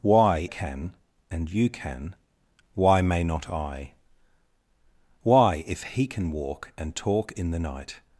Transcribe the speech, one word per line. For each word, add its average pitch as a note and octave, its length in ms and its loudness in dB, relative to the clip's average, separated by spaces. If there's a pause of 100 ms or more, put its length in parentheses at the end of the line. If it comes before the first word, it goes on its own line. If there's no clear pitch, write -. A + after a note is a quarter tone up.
Why, G2+ 480 4
can, D2+ 480 -8 (380)
and E2 180 -4
you A2 200 0
can, D2 480 -10 (580)
why F#2+ 260 6
may F2 220 2
not D#2+ 260 -4
I? C#2+ 440 -8 (1300)
Why, A2+ 420 6
if - 180 -6
he B2+ 260 -4
can F2 240 -4
walk C#2+ 440 -8
and D#2+ 200 -8
talk G#2 380 -2
in F2 180 -4
the E2 80 -2
night... C#2+ 400 -8 (200)